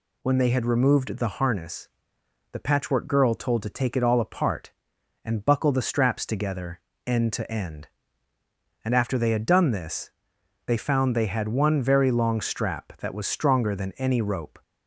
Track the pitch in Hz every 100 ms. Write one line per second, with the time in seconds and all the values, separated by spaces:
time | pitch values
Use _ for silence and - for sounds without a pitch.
0 | _ _ 127 131 123 127 117 120 135 143
1 | 131 - 95 - 131 101 82 - - _
2 | _ _ _ _ _ - - 143 - 131
3 | 98 139 127 113 - 117 104 - 131 127
4 | 120 123 110 - 139 73 - _ _ _
5 | _ _ - 113 120 143 151 131 - -
6 | 127 - - 101 98 90 87 87 _ _
7 | - 120 117 - - 110 87 76 - _
8 | _ _ _ _ _ _ _ _ 117 123
9 | 120 127 117 110 110 180 165 104 82 -
10 | - _ _ _ _ _ - 117 - 135
11 | 131 117 107 110 107 123 151 151 123 135
12 | 131 120 113 113 - - 107 78 - -
13 | 98 104 104 - 147 131 110 95 95 -
14 | 131 123 104 92 76 - _ _